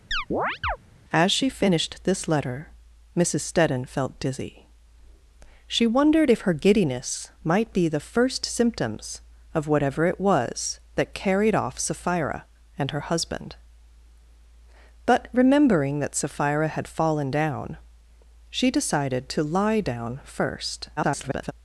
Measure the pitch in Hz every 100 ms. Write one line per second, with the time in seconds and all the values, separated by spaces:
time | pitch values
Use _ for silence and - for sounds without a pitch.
0 | _ 1077 1047 - 1077 - - 640 - -
1 | - 160 185 - 269 - 196 165 - -
2 | - 185 - 156 135 123 - - - -
3 | - - 175 151 - - 156 127 127 -
4 | 131 - 139 127 101 - - - _ -
5 | - - - _ - - - - 233 240
6 | 302 320 302 220 - 156 185 214 160 123
7 | - - - - 151 185 226 190 165 151
8 | - 233 254 - - - 233 - 120 107
9 | - - - - - 160 151 147 139 139
10 | 170 - 196 165 117 - - - - -
11 | 147 - 196 190 214 180 117 - - 165
12 | - 180 139 - - _ - - 135 -
13 | - - - - - - - - - -
14 | - - - - - - - - - -
15 | - 247 - 240 262 285 294 170 139 147
16 | 139 - 151 - 147 147 156 147 - -
17 | 160 151 139 147 156 117 - - - -
18 | _ - - - - - 254 285 - 156
19 | 139 127 131 - 151 180 208 220 180 120
20 | 117 131 - - 160 - - - - -
21 | 156 143 - - - -